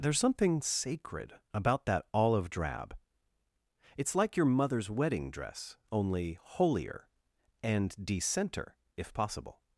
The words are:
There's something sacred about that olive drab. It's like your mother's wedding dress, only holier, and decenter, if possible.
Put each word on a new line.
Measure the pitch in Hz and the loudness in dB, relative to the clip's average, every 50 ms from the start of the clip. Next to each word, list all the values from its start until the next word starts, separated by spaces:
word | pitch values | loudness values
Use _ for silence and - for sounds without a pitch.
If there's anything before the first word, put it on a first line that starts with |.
There's | 131 147 151 | 2 2 2
something | - 240 262 262 - 208 180 165 151 - | 4 4 2 4 4 4 4 4 2 0
sacred | - - - - 131 151 156 - - - 76 - - - - _ _ - | -2 -2 -2 -4 -4 -8 -8 -10 -10 -10 -10 -10 -10 -14 -20 _ _ -4
about | 107 98 120 127 139 _ | 0 2 2 0 2 _
that | - 98 85 - _ - | 0 0 0 0 _ 2
olive | 107 110 113 113 104 87 87 | 4 4 4 4 2 0 -2
drab. | - 90 82 73 64 - - 50 - - _ _ _ _ _ _ _ _ _ _ _ _ _ _ _ _ _ - - | -4 -4 -4 -4 -4 -6 -10 -12 -14 -18 _ _ _ _ _ _ _ _ _ _ _ _ _ _ _ _ _ -16 -8
It's | - 147 - - | -6 -6 -2 0
like | 180 214 214 - | 0 0 2 2
your | 180 165 | 4 4
mother's | 135 127 131 139 135 131 117 104 101 | 6 6 4 2 2 0 -2 -2 -2
wedding | 107 120 147 160 127 80 69 69 | -2 0 0 0 0 -2 -4 -6
dress, | 69 73 65 50 - - - - - _ _ _ | -8 -8 -10 -10 -10 -12 -14 -14 -16 _ _ _
only | 110 104 101 95 92 90 87 85 80 - | 0 0 2 2 0 0 -2 -4 -6 -10
holier, | _ - - - 180 170 135 90 65 - - - - _ _ _ _ _ _ _ _ _ _ _ | _ -14 0 2 2 2 2 0 -2 -6 -10 -12 -16 _ _ _ _ _ _ _ _ _ _ _
and | - 113 110 104 98 92 - - | -2 0 2 2 2 0 -2 -6
decenter, | 98 95 101 90 - - - 185 202 185 - - - - _ _ _ _ _ | -4 -2 -2 0 0 -2 0 0 -2 -2 -4 -6 -8 -8 _ _ _ _ _
if | - - - - | -10 -10 -6 -2
possible. | - 107 101 - - - - - _ _ _ _ | -2 -2 -2 -2 -10 -10 -12 -16 _ _ _ _